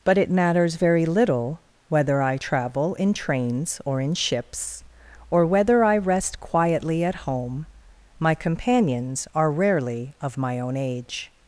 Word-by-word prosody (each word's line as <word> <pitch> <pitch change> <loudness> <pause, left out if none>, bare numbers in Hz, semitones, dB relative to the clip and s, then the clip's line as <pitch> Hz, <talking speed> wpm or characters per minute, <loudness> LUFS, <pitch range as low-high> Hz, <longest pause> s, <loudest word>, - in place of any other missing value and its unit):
But 190 +1 +4
it 195 - +3
matters 175 -2 +3
very 170 -1 +3
little 165 - +1 0.3
whether 145 -3 +2
I 130 0 +1
travel 135 +4 -2
in 195 +3 +1
trains 135 - -3
or 135 -1 -2
in 140 +6 -1
ships, 120 -8 -3 0.5
or 170 0 +5
whether 205 +7 +4
I 210 -1 +5
rest 190 -2 0
quietly 165 0 0
at 180 +2 -1
home, 130 -1 -6 0.5
my 160 0 +3
companions 160 - 0
are 155 0 +3
rarely 145 -7 -1
of 140 -4 -6
my 125 -2 -3
own 125 +2 -4
age. 125 -2 -6
155 Hz, 145 wpm, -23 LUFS, 130-175 Hz, 0.5 s, or